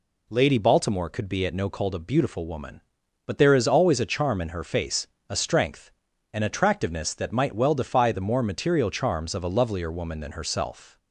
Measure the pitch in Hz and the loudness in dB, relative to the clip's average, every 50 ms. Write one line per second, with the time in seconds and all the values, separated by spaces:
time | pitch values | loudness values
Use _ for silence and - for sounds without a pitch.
0 | _ _ _ _ _ _ 107 120 135 147 139 113 95 117 131 165 - 131 104 92 | _ _ _ _ _ _ 2 4 4 4 4 4 4 4 4 4 2 0 -2 -2
1 | 87 80 - - 107 92 101 95 92 85 76 92 98 95 - - 104 98 92 87 | -4 -4 -4 -8 -6 -4 -2 -2 -2 -2 -2 -2 -4 -4 -4 -4 -4 -4 -4 -6
2 | 82 87 127 165 143 - - 95 82 82 85 76 71 64 76 - _ _ _ _ | -6 0 0 0 0 0 -4 -6 -8 -6 -8 -10 -10 -12 -16 -20 _ _ _ _
3 | _ _ _ _ _ - 113 - 143 143 139 131 113 139 120 151 180 185 143 120 | _ _ _ _ _ -10 2 4 6 6 6 6 4 4 4 6 6 6 4 2
4 | 117 - - - 151 139 110 92 85 80 87 85 80 - - 117 78 67 - - | 0 -4 -2 -2 0 0 0 -2 -2 -4 -6 -8 -8 -2 -2 -2 -2 -2 -6 -6
5 | - _ _ _ _ _ 101 - - - - 156 104 78 - - - - _ _ | -6 _ _ _ _ _ -6 -6 -2 0 2 2 2 0 -6 -14 -20 -20 _ _
6 | _ _ _ _ _ _ - 110 107 101 - - 180 208 208 - - 87 82 80 | _ _ _ _ _ _ -4 -2 -2 -2 0 0 0 0 2 0 -2 -4 -2 -4
7 | 76 - - _ 98 - 104 120 139 135 - 104 123 143 156 131 120 - - 127 | -4 -6 -4 _ -6 -2 0 -2 -2 -2 0 0 0 2 2 0 -2 0 2 4
8 | 123 117 104 98 92 101 117 131 123 104 90 - - 170 175 156 120 95 - - | 4 4 2 0 -2 0 0 0 0 -2 -4 -4 -2 0 0 2 0 0 -2 -2
9 | - 120 90 80 80 80 - 92 85 87 92 117 127 113 104 92 85 80 82 87 | -2 -2 -2 -2 -4 -4 -6 -4 -4 0 2 2 0 0 0 -4 -4 -4 -6 -6
10 | 85 82 80 78 76 71 - 80 78 - - 101 78 62 - - - - _ _ | -6 -6 -6 -8 -8 -10 -10 -10 -8 -6 -4 -4 -4 -4 -6 -14 -20 -20 _ _
11 | _ _ | _ _